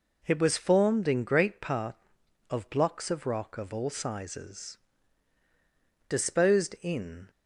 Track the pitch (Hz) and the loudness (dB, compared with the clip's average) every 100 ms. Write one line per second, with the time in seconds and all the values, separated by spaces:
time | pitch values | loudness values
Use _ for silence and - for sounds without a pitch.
0 | _ _ - 156 160 - - 185 208 226 | _ _ -2 2 2 2 4 6 6 2
1 | 160 127 117 143 196 - - 127 113 - | 2 0 4 2 2 -2 -4 -4 -4 -10
2 | _ _ _ _ _ 123 - 135 165 - | _ _ _ _ _ -6 -4 0 0 0
3 | - 165 135 110 107 - 95 110 135 - | -6 -4 -2 -4 -6 -10 -8 -6 -6 -6
4 | 131 104 95 87 92 98 - - _ _ | -6 -6 -8 -12 -14 -16 -16 -18 _ _
5 | _ _ _ _ _ _ _ _ _ _ | _ _ _ _ _ _ _ _ _ _
6 | _ 131 - - 185 202 170 - 175 151 | _ -4 0 4 6 4 2 -8 -6 -4
7 | 87 85 95 _ | -6 -12 -18 _